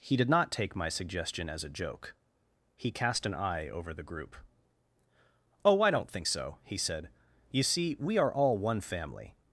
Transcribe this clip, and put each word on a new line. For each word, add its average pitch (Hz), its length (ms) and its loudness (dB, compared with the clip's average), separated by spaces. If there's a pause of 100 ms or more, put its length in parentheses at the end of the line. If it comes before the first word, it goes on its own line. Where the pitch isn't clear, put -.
He 135 140 2
did 123 140 4
not 170 200 4
take 101 240 -2
my 85 140 0
suggestion 87 580 -4
as 78 160 -6
a 76 60 -8
joke. - 460 -8 (600)
He - 140 -4
cast 117 380 -2
an 101 80 -2
eye 82 340 -2
over 82 240 -8
the 78 160 -12
group. 80 260 -10 (1300)
"Oh, 202 200 8
I 208 80 6
don't 131 180 0
think 87 180 -6
so," 71 380 -4
he 101 140 -6
said; 80 320 -4 (420)
"you 131 120 2
see, 170 360 0
we 196 180 0
are 151 160 4
all 135 240 4
one 107 220 0
family." 73 560 -6 (180)